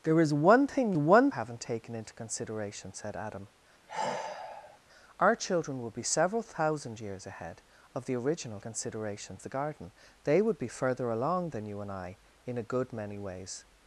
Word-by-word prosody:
"There 160 +1 +5
is 155 -3 +5
one 200 - +9
thing 260 -7 +1
one 205 - +9
haven't 120 - -6
taken 115 0 -6
into 110 -2 -10
consideration," 110 -4 -7
said 105 0 -9
Adam. 105 -1 -10 1.7
"Our 200 +6 +7
children 160 - -2
would 115 -1 -9
be 120 -2 -8
several 185 - +3
thousand 155 - -2
years 100 -3 -10
ahead - - -13 0.3
of 130 -2 -6
the 130 - -2
original 125 -5 -3
consideration 110 -3 -7
of 95 - -16
the - - -11
Garden; 145 +3 -6 0.3
they 155 +7 +5
would 220 -1 +1
be 125 -3 -6
further 130 0 -1
along 170 +10 0
than 110 -6 -8
you 105 0 -9
and 100 -1 -9
I 90 0 -10 0.3
in 125 -1 -6
a 120 - -3
good 125 +4 -3
many 105 -2 -8
ways." 95 -2 -10
120 Hz, 175 wpm, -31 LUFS, 105-155 Hz, 1.7 s, one